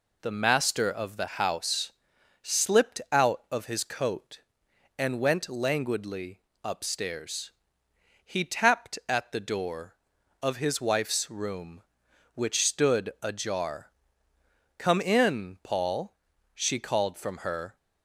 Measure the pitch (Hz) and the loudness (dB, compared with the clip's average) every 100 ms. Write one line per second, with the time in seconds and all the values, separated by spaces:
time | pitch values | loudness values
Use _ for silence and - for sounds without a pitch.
0 | _ _ 117 104 110 131 - - 107 110 | _ _ -6 2 4 4 4 0 0 0
1 | 104 101 92 - 98 85 - - - _ | -6 -4 -6 0 0 0 -2 -4 -4 _
2 | _ _ _ _ - - - 208 240 - | _ _ _ _ -4 -2 4 4 4 -6
3 | - 143 127 - _ 123 - 113 - - | 0 4 4 2 _ -6 -4 -6 -4 -4
4 | 127 95 _ - _ _ _ _ _ - | -4 -4 _ -20 _ _ _ _ _ -4
5 | 135 123 135 175 - 123 123 147 123 110 | -4 2 2 2 -2 -2 0 0 0 -2
6 | 101 98 92 98 _ _ 110 95 - - | -2 -8 -8 -14 _ _ -8 -6 -6 -4
7 | 95 80 78 - - _ _ _ _ _ | -4 -6 -8 -10 -10 _ _ _ _ _
8 | _ _ _ 190 175 - 226 233 - - | _ _ _ -4 -4 2 4 4 -2 -12
9 | - 120 - 113 101 101 90 82 85 _ | -2 -2 0 -8 -4 -4 -2 -6 -10 _
10 | _ _ _ _ 135 123 147 139 117 110 | _ _ _ _ -4 0 -2 0 2 2
11 | 110 - - 107 104 95 85 85 _ _ | 2 -2 -4 -6 -6 -6 -10 -16 _ _
12 | _ _ _ - 117 - - - 143 117 | _ _ _ -4 -2 2 0 4 4 4
13 | 98 - 107 101 110 92 85 73 - _ | 0 -6 -6 -4 -4 -2 -2 -6 -14 _
14 | _ _ _ _ _ _ _ - 180 180 | _ _ _ _ _ _ _ -4 2 2
15 | 170 226 240 127 92 95 - 98 90 104 | 4 6 6 2 -6 -14 -4 -2 0 -2
16 | 196 _ _ _ _ - - 123 - 110 | -6 _ _ _ _ -4 -2 -2 0 2
17 | 101 87 107 92 98 85 87 _ _ _ | 2 -2 -8 -6 -6 -4 -8 _ _ _